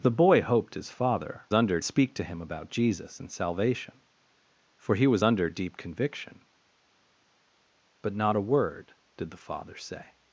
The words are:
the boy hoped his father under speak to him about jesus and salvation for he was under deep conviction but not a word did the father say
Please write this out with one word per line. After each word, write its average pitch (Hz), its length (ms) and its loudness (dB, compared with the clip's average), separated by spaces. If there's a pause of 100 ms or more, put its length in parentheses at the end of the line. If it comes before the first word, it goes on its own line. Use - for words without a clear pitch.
the 131 100 4
boy 120 300 6
hoped 113 320 0
his - 160 -10
father 117 640 -4
under 104 320 2
speak - 320 0
to 98 80 -4
him 85 180 -8
about 80 300 -10
jesus 110 480 -2
and 92 120 -14
salvation 98 640 -2 (800)
for - 200 0
he 113 100 4
was 110 180 4
under 104 280 4
deep 90 260 -6
conviction - 680 -8 (1600)
but 101 140 -6
not 107 200 2
a 101 140 0
word 92 460 -2 (200)
did 82 140 -8
the - 160 -20
father 85 300 -10
say - 380 -14 (180)